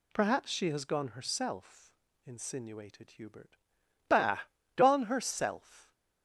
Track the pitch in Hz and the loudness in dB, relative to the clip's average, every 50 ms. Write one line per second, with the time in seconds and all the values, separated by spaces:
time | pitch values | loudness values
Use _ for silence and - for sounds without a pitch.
0 | _ _ _ - 208 202 247 277 - - - - 196 170 147 147 135 - 156 147 | _ _ _ 2 4 4 4 2 0 -4 -4 -2 0 0 0 -2 -2 -2 -2 -2
1 | 143 123 101 131 - - - - 254 240 120 92 - - - - - - _ _ | -2 -4 -8 -10 -6 -6 -4 -4 -4 -4 -4 -8 -12 -20 -20 -20 -20 -20 _ _
2 | _ _ _ _ _ 143 123 110 - - - 135 117 110 110 107 104 101 - - | _ _ _ _ _ -16 -14 -12 -10 -8 -8 -8 -8 -8 -10 -12 -12 -14 -18 -20
3 | 113 - - - 110 107 - - - _ _ _ _ _ _ _ _ _ _ _ | -20 -20 -16 -16 -16 -16 -14 -18 -20 _ _ _ _ _ _ _ _ _ _ _
4 | _ _ - 220 151 107 101 - - _ _ _ _ _ _ - - 269 277 285 | _ _ 4 4 4 2 0 -2 -6 _ _ _ _ _ _ 6 6 6 6 4
5 | 240 196 262 254 - - - - 139 107 95 - _ - - - - _ _ _ | 0 -2 -2 -4 -2 -4 -4 -2 -2 -2 -2 -6 _ -20 -20 -20 -20 _ _ _
6 | _ _ _ _ | _ _ _ _